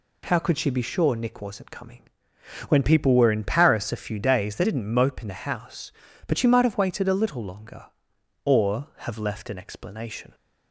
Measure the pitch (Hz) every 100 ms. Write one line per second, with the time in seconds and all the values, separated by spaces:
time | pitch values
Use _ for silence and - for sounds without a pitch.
0 | _ _ - 175 - 156 143 127 113 -
1 | 156 113 113 - 101 - - - - 120
2 | _ _ _ _ - - - 143 139 156
3 | 139 123 117 107 104 160 170 110 - -
4 | - 107 127 127 104 104 208 151 104 120
5 | 135 - 107 90 143 117 117 - - _
6 | - - - 156 240 247 247 208 190 -
7 | 185 190 214 135 101 98 110 107 - _
8 | _ _ _ _ - 127 101 107 143 -
9 | - 110 104 101 - 95 - - 98 107
10 | 113 - - _ _ _ _